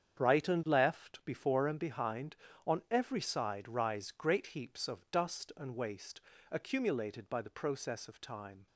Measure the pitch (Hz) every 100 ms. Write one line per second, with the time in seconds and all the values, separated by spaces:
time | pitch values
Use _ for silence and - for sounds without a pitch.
0 | _ - 127 151 165 175 160 143 139 -
1 | - - - 120 143 131 143 156 165 117
2 | 117 113 147 - - - - 160 _ 240
3 | 240 247 - - 110 101 104 120 113 104
4 | 101 - 151 196 - 151 123 - - 120
5 | _ 175 175 - - - 139 120 117 101
6 | - - _ - - 156 - 269 233 131
7 | 107 113 104 123 107 - 151 139 - 117
8 | - - - 110 101 98 98